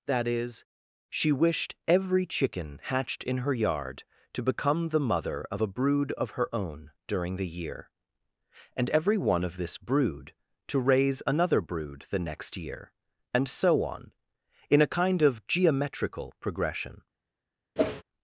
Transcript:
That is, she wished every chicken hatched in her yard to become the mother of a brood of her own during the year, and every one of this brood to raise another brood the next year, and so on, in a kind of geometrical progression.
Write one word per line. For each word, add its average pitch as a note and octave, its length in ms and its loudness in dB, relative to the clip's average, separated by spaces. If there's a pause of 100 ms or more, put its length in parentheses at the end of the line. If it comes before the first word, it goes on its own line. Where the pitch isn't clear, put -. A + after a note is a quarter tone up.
That B2 220 0
is, A#2+ 380 -2 (440)
she - 220 2
wished D3+ 440 2 (120)
every F#3 380 4
chicken D#2+ 580 -2
hatched - 400 -4
in B2+ 160 -2
her C3 140 0
yard D2+ 500 -2 (300)
to B2 100 -2
become D3 440 0
the D#3 120 2
mother D#2+ 520 0
of G2+ 100 -2
a G#2+ 80 2
brood C#3 460 0
of A#2 180 -4
her - 220 -2
own D#2 380 -4 (160)
during F#2 280 0
the F#2 120 -2
year, D#2+ 420 -8 (880)
and B2 160 0
every F3+ 260 2
one F#2+ 260 2
of E2+ 140 -4
this F2 200 -4
brood G#2 560 -2 (340)
to C#3 120 0
raise C3+ 460 4
another D3+ 360 2
brood D2+ 500 -6
the F#2+ 80 0
next D#2+ 360 -6
year, C2 380 -10 (400)
and C3 140 2
so D#3 360 4
on, - 280 -8 (580)
in D3 120 6
a D3 60 6
kind F3+ 340 0
of C3 260 2
geometrical C#3 920 0
progression. E2+ 640 -4 (1200)